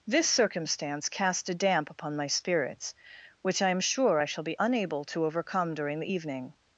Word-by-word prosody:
This 320 +8 +4
circumstance 155 - +1
cast 185 -2 0
a - - 0
damp 180 -4 +2
upon 150 -2 -8
my 145 -1 -2
spirits 175 +5 -1 0.5
which 185 0 +1
I 190 - +4
am 185 0 +1
sure 215 - +3
I 150 - +3
shall 160 +2 -5
be 160 -1 -4
unable 195 - 0
to 165 +2 -2
overcome 170 +1 -1
during 150 0 -4
the 185 - -4
evening. 150 -7 -5
170 Hz, 185 wpm, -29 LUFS, 150-190 Hz, 0.5 s, This